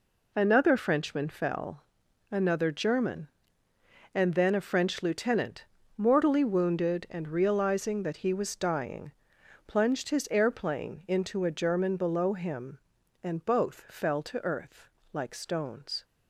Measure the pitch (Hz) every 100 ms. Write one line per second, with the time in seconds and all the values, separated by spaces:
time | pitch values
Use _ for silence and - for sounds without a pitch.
0 | _ _ _ 208 202 226 320 254 - 151
1 | - 151 151 - 151 - - - _ _
2 | _ _ _ 202 185 165 165 151 214 254
3 | 208 110 156 _ _ _ _ _ _ -
4 | - 196 185 170 180 202 - 185 180 -
5 | 175 165 240 233 120 - - _ - -
6 | 214 277 302 285 262 190 175 170 170 175
7 | - 175 156 165 196 202 196 196 214 208
8 | 180 - 190 185 202 - 180 160 120 -
9 | 147 _ _ _ - - - 214 220 262
10 | - 294 - 208 226 - 175 143 - 151
11 | - 190 185 196 180 156 170 175 190 185
12 | 175 170 180 196 175 131 131 143 _ _
13 | _ _ 175 165 - 240 160 - - -
14 | 170 147 - 247 180 147 - - - _
15 | _ 156 127 - - 165 139 110 139 -
16 | _ _